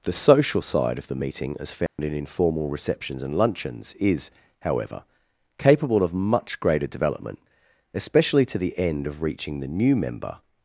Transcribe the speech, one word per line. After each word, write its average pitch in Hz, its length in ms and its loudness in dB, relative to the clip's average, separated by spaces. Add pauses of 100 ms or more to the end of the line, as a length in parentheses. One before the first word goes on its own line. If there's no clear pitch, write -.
The 82 100 -2
social 135 500 6
side 62 340 0
of 69 120 -12
the 67 60 -6
meeting 67 460 -6
as 71 120 -6
found - 320 -4
in 76 100 -2
informal 78 540 0
receptions 69 540 -6
and 69 140 -6
luncheons 76 580 -2
is, 92 360 0 (300)
however, 55 440 -4 (540)
capable 139 440 4
of 87 120 0
much 101 440 -2
greater 78 280 0
development, 67 520 -4 (540)
especially 143 540 4
to - 120 -6
the 87 200 -2
end 78 280 -2
of 73 160 -6
reaching 76 380 -4
the 67 80 -6
new 110 260 2
member. 58 440 -4 (260)